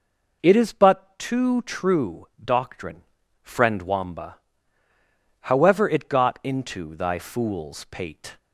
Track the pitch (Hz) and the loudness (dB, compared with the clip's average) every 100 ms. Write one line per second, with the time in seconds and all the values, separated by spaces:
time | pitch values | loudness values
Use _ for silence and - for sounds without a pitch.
0 | _ _ _ _ 160 208 226 - 196 190 | _ _ _ _ 4 6 2 6 6 6
1 | _ _ - 240 254 247 - - 180 175 | _ _ -6 -2 0 -2 -4 -6 0 0
2 | 107 78 - _ 110 123 127 - 90 82 | -2 -8 -20 _ 0 0 0 -12 -14 -14
3 | _ _ _ _ - - 117 104 87 98 | _ _ _ _ -12 2 2 2 -4 -4
4 | 90 85 82 - _ _ _ _ _ _ | -4 -10 -14 -18 _ _ _ _ _ _
5 | _ _ _ _ - 131 175 190 202 151 | _ _ _ _ 0 4 4 4 0 -2
6 | - 131 123 - 135 135 131 95 80 80 | -2 0 0 -2 -8 -6 -8 -10 -12 -6
7 | 90 87 - 123 113 92 76 71 - - | -6 -6 -6 -6 -4 -6 -10 -16 -18 -12
8 | 87 76 - - _ | -12 -12 -20 -20 _